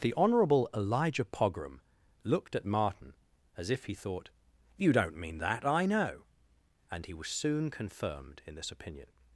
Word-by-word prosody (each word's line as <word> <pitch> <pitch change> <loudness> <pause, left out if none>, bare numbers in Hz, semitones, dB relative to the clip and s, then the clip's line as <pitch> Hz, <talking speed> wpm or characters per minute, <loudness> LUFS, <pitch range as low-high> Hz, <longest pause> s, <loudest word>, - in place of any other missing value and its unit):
The 120 -2 +1
Honourable 185 - +6
Elijah 110 +10 +1
Pogram 65 -1 -2 0.4
looked - - 0
at - - -3
Martin 105 0 -1 0.4
as 85 - -7
if 130 +1 -1
he 100 - -5
thought 95 -2 -8 0.4
'You - - +5
don't 80 -1 +3
mean 80 -1 -9
that, 110 +9 -1
I 155 +6 +3
know!' 200 -2 +1 0.7
and 85 -1 -8
he 95 - -11
was 80 -1 -9
soon 150 0 0
confirmed 75 - -8
in - - -13
this - - -7
opinion. - - -14
105 Hz, 160 wpm, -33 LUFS, -, 0.7 s, Honourable